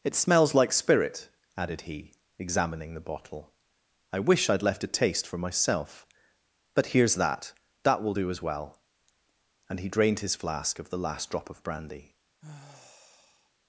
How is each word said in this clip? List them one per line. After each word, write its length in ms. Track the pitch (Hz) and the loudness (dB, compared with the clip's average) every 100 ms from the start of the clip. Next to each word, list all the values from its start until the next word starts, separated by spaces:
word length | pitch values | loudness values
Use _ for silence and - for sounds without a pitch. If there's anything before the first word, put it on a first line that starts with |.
It 120 | - | -2
smells 400 | - - 170 151 | 0 4 6 8
like 180 | 135 127 | 6 4
spirit," 560 | - - 131 73 - - _ _ | 2 4 4 4 -4 -18 _ _
added 260 | - 87 82 | -6 -6 -6
he, 340 | - 76 78 _ _ - | -8 -10 -12 _ _ -12
examining 560 | 90 92 85 80 80 | -2 0 0 -4 -10
the 120 | 80 82 | -10 -8
bottle. 460 | 76 - 76 76 _ _ _ _ _ _ | -10 -8 -14 -14 _ _ _ _ _ _
"I 80 | 95 | -2
wish 320 | 123 185 - | 2 2 4
I'd 120 | 98 | 2
left 240 | 101 95 95 | 2 0 -6
a 20 | |
taste 400 | - 113 - - | 0 0 0 -6
for 100 | 87 | -6
myself. 720 | 87 - - 95 73 - _ _ _ _ _ _ _ | -4 -2 0 0 -4 -14 _ _ _ _ _ _ _
But 140 | - - | -2 2
here's 280 | 131 117 95 | 4 4 2
that 360 | 82 62 - _ _ _ | 0 -2 -10 _ _ _
that 180 | 139 120 | 0 0
will 140 | 107 | -2
do 160 | 101 92 | -2 -2
as 120 | 90 | -4
well." 380 | 82 73 71 _ _ _ _ _ _ _ _ _ _ | -4 -6 -10 _ _ _ _ _ _ _ _ _ _
And 100 | 92 | -8
he 100 | 95 | -4
drained 300 | 107 110 104 | 2 2 2
his 160 | 98 | -4
flask 460 | - 85 76 73 - | -4 -4 -4 -6 -8
of 100 | 78 | -8
the 100 | 92 | -6
last 320 | 82 76 - | -6 -6 -6
drop 180 | 87 - | -8 -8
of 140 | - | -12
brandy. 540 | - 78 78 71 73 _ _ _ 156 147 143 139 - - - _ _ _ _ _ | -10 -8 -10 -14 -18 _ _ _ -20 -20 -20 -20 -20 -20 -20 _ _ _ _ _